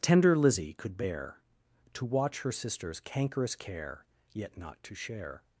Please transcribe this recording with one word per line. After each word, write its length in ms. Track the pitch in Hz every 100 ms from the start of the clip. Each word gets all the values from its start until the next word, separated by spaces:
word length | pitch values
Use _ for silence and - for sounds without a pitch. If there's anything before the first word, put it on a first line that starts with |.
Tender 340 | - 175 180
Lizzie 380 | 160 143 98 76
could 240 | 76 107 92
bear 440 | 95 80 69 - _ _ _ _ _
To 120 | -
watch 360 | 123 131 139 -
her 100 | 135
sister's 480 | - 120 - 87 80
cankerous 560 | - 135 139 139 123
care 500 | - - 87 73 67 _ _ _
Yet 240 | 107 101 -
not 240 | 85 -
to 120 | -
share. 480 | 101 - 110 78 67 _ _